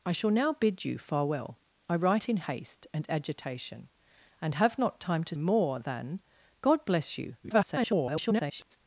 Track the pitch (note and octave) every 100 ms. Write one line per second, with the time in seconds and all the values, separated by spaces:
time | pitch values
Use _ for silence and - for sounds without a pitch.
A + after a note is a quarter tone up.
0 | F3+ E3+ G#3+ A3 D4 D4+ A3 F#3 C#3 B2
1 | - D3 C#3+ D3 A#2+ B2 _ _ - E3+
2 | F3+ G#3+ - G#3+ - C3 - - - D3+
3 | D3+ D#3 D3 C#3 C#3 B2+ - - - _
4 | _ _ _ _ D#3+ C#3+ A3+ - A#3+ -
5 | - E3 E3 D#3 E3 A3 D#3 C3 - A#2+
6 | B2 F3+ _ _ _ _ C4 D4+ - E3+
7 | - - - A#2+ - G#3+ F#3+ - A#3 F#3+
8 | B2+ D#3 - G#3+ C#3+ - - -